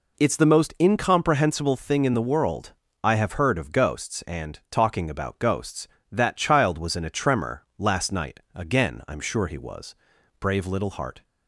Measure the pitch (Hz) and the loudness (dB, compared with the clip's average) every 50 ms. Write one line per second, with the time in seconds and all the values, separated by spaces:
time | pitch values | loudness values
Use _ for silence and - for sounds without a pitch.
0 | _ _ _ _ 147 139 - - 160 156 156 160 156 - - _ 165 190 214 208 | _ _ _ _ 2 2 4 4 6 8 8 6 4 2 0 _ 4 4 4 4
1 | - - 190 170 160 170 156 135 151 151 147 - 147 139 131 - - - 147 143 | 4 2 2 4 4 2 2 4 2 2 0 0 0 0 0 -2 -2 -2 0 2
2 | 139 131 123 117 113 123 143 160 139 87 80 62 - - _ _ _ _ _ _ | 2 2 2 2 0 0 0 0 0 0 -2 -4 -8 -14 _ _ _ _ _ _
3 | - 107 113 107 110 101 - - 143 131 107 82 73 - - 131 127 85 60 - | 0 0 2 2 0 -2 0 2 2 2 2 0 -6 -2 0 2 2 2 0 -6
4 | - - - - - - 85 85 78 78 76 - _ _ - - 113 110 - 98 | -12 -12 -12 -12 -10 -10 -8 -8 -8 -10 -12 -16 _ _ 0 2 2 2 0 -4
5 | 85 80 73 - 71 60 - _ - 117 92 60 - - - - - _ _ _ | -6 -6 -6 -8 -8 -10 -6 _ -2 -2 -2 -2 -6 -12 -14 -14 -16 _ _ _
6 | _ _ 95 107 120 110 - - - - 151 143 123 95 82 78 82 85 - 87 | _ _ -4 -2 -2 -2 -2 -4 0 2 4 4 4 2 0 -2 -6 -6 -4 -4
7 | 82 78 - - - 143 135 107 71 58 60 - _ _ _ - 98 104 98 92 | -6 -6 -8 -2 0 0 0 0 -2 -4 -8 -12 _ _ _ -2 0 0 0 0
8 | - - 98 92 78 67 - - _ _ _ - 87 80 82 131 123 80 58 57 | -2 -2 -4 -4 -4 -6 -10 -18 _ _ _ -12 -6 0 0 0 0 0 -4 -8
9 | - - 151 - - - - 117 95 - 80 69 62 58 50 50 - - - _ | -12 -12 -10 -8 -8 -4 -2 -2 -2 -2 -4 -8 -10 -12 -12 -12 -14 -18 -20 _
10 | _ _ _ _ _ _ _ _ - 98 98 98 87 95 92 95 104 98 - - | _ _ _ _ _ _ _ _ -2 0 0 0 0 -2 -2 -2 -2 -4 -4 -6
11 | 71 64 - - _ _ _ _ _ | -8 -8 -10 -14 _ _ _ _ _